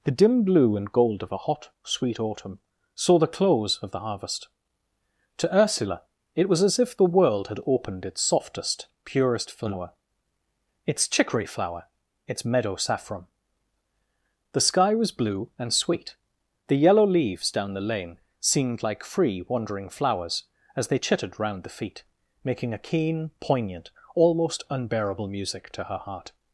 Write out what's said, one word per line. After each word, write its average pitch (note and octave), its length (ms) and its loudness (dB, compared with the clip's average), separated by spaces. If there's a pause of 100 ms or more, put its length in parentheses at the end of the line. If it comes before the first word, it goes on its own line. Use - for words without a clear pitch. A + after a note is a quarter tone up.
The - 80 -2
dim A3 320 6
blue D3+ 320 6
and G2+ 160 -6
gold A#2 300 2
of G#2+ 100 -8
a F#2+ 140 -8
hot, - 240 -6 (140)
sweet - 360 -4
autumn G#2+ 400 -8 (360)
saw F3+ 240 6
the D#3 80 4
close C#3+ 560 2
of G2+ 80 -10
the - 80 -6
harvest. G2+ 480 -8 (920)
To F3 180 -2
Ursula, F#3+ 460 2 (320)
it F#3 160 2
was F3 140 4
as G3+ 160 2
if A#3+ 180 0
the G3 80 6
world D#3+ 440 4
had G#2 180 -6
opened G#2+ 360 -2
its F#2+ 180 -6
softest - 640 -4 (180)
purest B2+ 460 -2
flower, F#2+ 400 -8 (960)
its - 200 0
chicory B2 380 0
flower, E2+ 400 -8 (420)
its - 160 -6
meadow A#2 320 0
saffron. F#2+ 520 -6 (1300)
The - 80 0
sky G3 340 4
was A3+ 160 0
blue G#2 380 -4 (100)
and A#2+ 140 -6
sweet, - 420 -2 (520)
the C#3 100 2
yellow G3 280 6
leaves D#3 460 0
down G2+ 220 -4
the G2 80 -6
lane G2 360 -6 (260)
seemed B2+ 380 0
like G#2+ 220 -4
free, G2+ 440 0
wandering G#2 400 -4
flowers F#2 580 -4 (300)
as B2+ 120 -2
they C#3 100 0
chittered B2+ 420 -2
round G#2 260 -4
the - 60 -12
feet, - 340 -10 (380)
making B2 320 -4
a G#2 40 -6
keen, D#3+ 540 -2 (100)
poignant, G#2 500 -2 (240)
almost E3 540 4
unbearable G#2+ 580 -2
music G2 440 -8
to - 140 -8
her F#2+ 120 -8
heart. - 340 -12 (220)